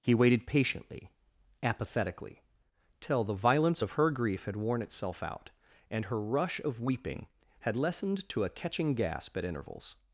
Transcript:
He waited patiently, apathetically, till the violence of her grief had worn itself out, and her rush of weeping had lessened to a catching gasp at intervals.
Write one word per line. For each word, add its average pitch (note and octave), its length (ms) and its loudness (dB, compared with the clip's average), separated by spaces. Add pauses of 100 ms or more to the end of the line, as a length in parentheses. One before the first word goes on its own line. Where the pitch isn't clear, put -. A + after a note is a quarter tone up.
He A#2+ 120 6
waited B2 320 6
patiently, - 640 -2 (500)
apathetically, - 800 -4 (580)
till B2+ 240 0
the G#2 120 0
violence C#3 480 4
of G#2 100 0
her D#3 200 4
grief A#2 340 0
had G#2 100 -4
worn A2+ 260 0
itself - 400 -6
out, - 300 -8 (380)
and G#2+ 160 -4
her G#2+ 160 -2
rush C#3 400 -2
of B2+ 180 -4
weeping A#2+ 480 -2 (340)
had A2 140 0
lessened F#3 540 -2
to G#2 160 0
a F2+ 40 -2
catching D#3+ 460 -2
gasp F2 400 -2
at F2+ 100 -2
intervals. - 500 -8 (180)